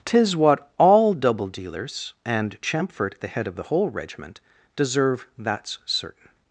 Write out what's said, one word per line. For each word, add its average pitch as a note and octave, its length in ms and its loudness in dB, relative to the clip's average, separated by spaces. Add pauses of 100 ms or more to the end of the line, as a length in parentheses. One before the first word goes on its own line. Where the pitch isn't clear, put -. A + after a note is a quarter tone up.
"Tis A3 320 2
what D3+ 440 4
all G#3 340 6
double A#2+ 340 0
dealers, F#2 680 -10 (100)
and G#2+ 340 -4
Champfort D#3 600 -4
the G2+ 80 -8
head A2 180 -4
of F#2 80 -8
the F#2 160 -10
whole F3 180 0
regiment, D#2 520 -12 (340)
deserve C3+ 640 -2
that's G#2+ 480 -6
certain." - 440 -8 (220)